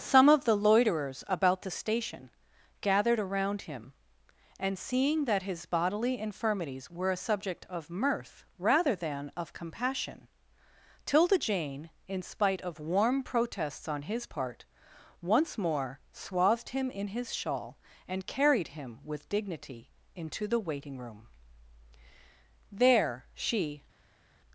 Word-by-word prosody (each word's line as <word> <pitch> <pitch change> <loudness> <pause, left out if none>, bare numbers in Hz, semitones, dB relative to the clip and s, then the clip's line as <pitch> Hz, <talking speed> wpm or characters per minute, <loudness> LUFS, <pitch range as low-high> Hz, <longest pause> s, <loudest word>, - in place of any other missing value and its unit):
Some 265 +2 +9
of 300 -2 +7
the 225 -2 +5
loiterers 205 - +4
about 185 0 +3
the 190 - -6
station 225 +5 -3 0.5
gathered 205 +4 +4
around 195 0 -1
him, 130 -4 -11 0.7
and 195 0 -1
seeing 275 - +1
that 205 -6 +1
his 185 -3 -6
bodily 205 +9 0
infirmities 195 - -3
were 185 +2 -1
a 185 - -4
subject 200 -4 -2
of 170 -2 -8
mirth 245 +11 -2
rather 295 -9 +4
than 145 -5 -5
of 170 -1 -6
compassion, 245 +11 -4 0.8
'Tilda 345 +7 +6
Jane, 160 - -3 0.2
in 190 -1 -4
spite 195 -1 0
of 175 -3 -6
warm 205 - +2
protests 230 - -2
on 150 -2 -3
his 225 +10 -4
part, 130 - -6 0.6
once 225 - +2
more 145 -8 -2
swathed 195 +5 +1
him 260 0 -2
in 200 +1 -5
his 235 +4 -5
shawl, - - -4 0.3
and 185 0 -5
carried 260 - +2
him 125 -4 -10
with 150 -1 -8
dignity 165 - -5 0.2
into 175 +4 -5
the 235 +2 +1
waiting 145 -7 -6
room. 115 -4 -12 1.4
There 205 - +4
she 150 -10 -2
190 Hz, 130 wpm, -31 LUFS, 155-230 Hz, 1.4 s, Some